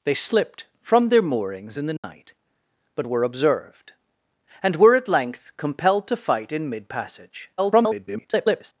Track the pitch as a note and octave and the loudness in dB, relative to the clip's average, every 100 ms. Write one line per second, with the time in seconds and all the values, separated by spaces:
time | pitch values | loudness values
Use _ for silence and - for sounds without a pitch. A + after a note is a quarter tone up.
0 | - C#3 - A3 - - - _ - A#3 | -2 -2 0 0 0 -10 -20 _ 2 2
1 | A#3 A#3 F3 A#2+ G2 F#2+ G#2+ C#3 D3+ D#3 | 6 2 2 -2 -4 -8 -10 -8 -6 -8
2 | F2+ D2 - _ _ _ _ _ _ - | -12 -18 -20 _ _ _ _ _ _ -8
3 | A#2+ A#2+ B2 B2+ D3+ A2 E2+ _ - _ | -4 -2 -2 2 2 2 -4 _ -20 _
4 | _ _ _ _ _ - F#3+ D#3 A3 B3+ | _ _ _ _ _ -4 -4 6 6 6
5 | B3 D#3+ B2 B2 - - D3 C#3 F3+ G3+ | 2 -2 -2 -10 -20 -8 -8 0 0 0
6 | G3+ A#3+ - A#2 A2 D#3 D3+ A2 G2+ B2+ | -4 -6 -2 -2 -2 -8 -6 -8 -8 -10
7 | G#2 - F#2 - - - G3+ A3 A3+ G#3 | -8 -12 -14 -18 -14 -4 2 2 2 -2
8 | G3 G#3 _ G#3+ A3 F#3 - _ | -8 -10 _ 0 0 -2 -6 _